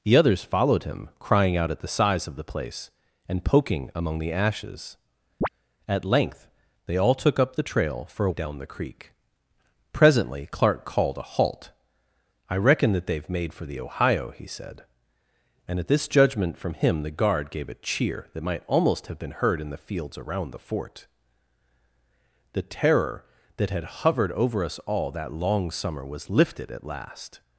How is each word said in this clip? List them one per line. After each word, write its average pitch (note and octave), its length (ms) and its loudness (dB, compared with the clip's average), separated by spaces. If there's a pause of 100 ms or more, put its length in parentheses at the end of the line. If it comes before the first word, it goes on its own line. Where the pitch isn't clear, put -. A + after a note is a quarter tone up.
The G#2+ 120 6
others C3 280 6
followed G#2+ 400 2
him, A#1 260 -8 (100)
crying G2 360 4
out E2+ 160 2
at D#2 100 -4
the - 60 -10
size G2+ 400 0
of D2 80 -10
the D2 80 -10
place - 480 -10 (360)
and F#2 180 -2
poking F2 500 2
among D#2+ 240 -2
the D#2+ 140 -2
ashes. G2+ 640 -4 (920)
At G2 180 0
length G#2 420 0 (380)
they F2 120 0
all G#2+ 160 6
took - 240 2
up C3 180 0
the D3+ 80 -2
trail D2 420 -2
for - 200 -4
a F#2 60 2
down D2+ 300 -4
the C#2 80 -10
creek. - 460 -10 (800)
Presently D2+ 540 4
Clark - 360 2
called C#2 340 -2
a - 180 -14
halt. - 360 0 (760)
"I F#2 80 0
reckon A#2+ 340 4
that F#2 160 0
they've D#2 220 -4
made F2 240 -2
for E2+ 120 -10
the C#2 140 -8
Ohio," C#2 520 -2
he - 160 -16
said. - 360 -14 (840)
And F2+ 120 -2
at E2+ 80 -4
this D3+ 200 2
judgment A#2 500 4
from E2+ 160 -6
him E2+ 300 0
the D#2 80 -4
guard D#2+ 380 0
gave C#2+ 200 -6
a A#1 60 -10
cheer - 580 -4
that D#2 100 -8
might F2 240 -4
almost C#3+ 400 2
have E2 100 -8
been D2 140 -8
heard F2+ 300 0
in D2+ 80 -6
the C#2+ 80 -8
fields D#2+ 400 -8
around D#2+ 340 -6
the A#1+ 80 -12
fort. - 480 -8 (1400)
The G2 100 -2
terror F#2 640 0 (320)
that G2+ 140 0
had E2+ 320 -6
hovered C3 300 2
over A2+ 300 0
us D#2+ 160 -4
all F2+ 320 -4
that D2 220 -8
long F2+ 380 0
summer D2 340 -6
was C#2+ 240 -10
lifted A2+ 400 0
at A#1 140 -12
last. - 560 -12 (200)